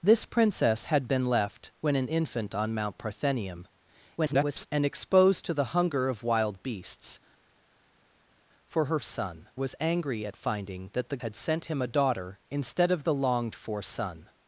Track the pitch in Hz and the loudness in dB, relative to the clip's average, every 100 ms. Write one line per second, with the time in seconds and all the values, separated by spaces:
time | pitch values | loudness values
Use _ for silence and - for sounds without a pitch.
0 | 180 226 - - 220 - 123 113 - 147 | 6 4 4 2 2 4 2 2 2 0
1 | 123 131 127 120 104 - - _ 151 139 | 2 0 4 2 2 -4 -20 _ 0 0
2 | 131 160 165 120 104 104 110 110 107 - | 0 0 0 -4 -4 -2 -2 -2 -4 -4
3 | 110 - 139 131 95 87 90 _ _ _ | -8 -2 0 0 -4 -8 -14 _ _ _
4 | - - 156 160 147 - - 147 143 - | -14 -4 0 2 0 -4 -4 0 0 -2
5 | - 190 190 190 - 147 123 175 175 139 | 4 6 6 4 -2 -2 0 0 0 0
6 | 131 120 117 113 107 101 139 104 - - | -2 -2 0 2 0 -4 -8 -8 -8 -14
7 | - - _ _ _ _ _ _ _ _ | -16 -18 _ _ _ _ _ _ _ _
8 | _ _ _ _ _ _ _ 165 143 156 | _ _ _ _ _ _ _ 0 0 -2
9 | - - 98 82 - - 135 - 160 175 | -4 -6 -6 -6 -14 -6 -6 -2 0 0
10 | 147 113 107 - 123 104 95 92 95 127 | 0 -4 -4 -4 -2 -2 -4 -8 -4 -4
11 | 123 127 117 - - 160 - 147 123 143 | -4 -4 -6 -6 -2 -2 -2 -2 0 2
12 | 135 110 92 98 _ 143 127 - 175 175 | 2 0 -6 -12 _ -6 -4 0 2 2
13 | 143 143 135 123 117 - - 104 - - | 0 2 2 2 0 -6 -6 -6 -6 -6
14 | 101 82 87 _ | -6 -6 -18 _